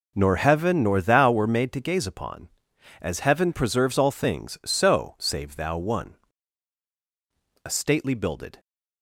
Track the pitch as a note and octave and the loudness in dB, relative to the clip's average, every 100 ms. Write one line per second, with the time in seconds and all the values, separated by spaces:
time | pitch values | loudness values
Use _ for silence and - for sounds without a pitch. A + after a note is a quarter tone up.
0 | _ G2 F#2+ F#2 - D3+ F3 F3 G#2+ G2 | _ 2 2 4 4 2 2 2 2 2
1 | F#2 B2 C3 A#2 G#2+ A#2 B2+ C#3 C#3 F#3 | 4 6 6 4 2 0 -2 -6 -4 -4
2 | G2+ - B1+ - - _ _ _ - - | -4 -8 -12 -12 -20 _ _ _ -20 -10
3 | F2 F2 C#3 D3 F3+ - A#2+ B2 C3 C#3+ | -8 -2 0 0 0 0 -2 0 0 2
4 | C#3 - C#3+ D2+ A1+ - - - G3 A2+ | 0 0 -4 -4 -10 -14 -6 0 2 2
5 | - _ - D#2+ C#2+ - D#2 E2+ F2+ A2 | -2 _ -6 -6 -8 -8 -6 -4 -4 -4
6 | G#1+ - _ _ _ _ _ _ _ _ | -6 -18 _ _ _ _ _ _ _ _
7 | _ _ _ _ _ _ - - - D3+ | _ _ _ _ _ _ -8 -4 -2 -2
8 | C3+ A#2+ F#2 C#2 - - _ _ _ _ | -2 -4 -4 -6 -12 -18 _ _ _ _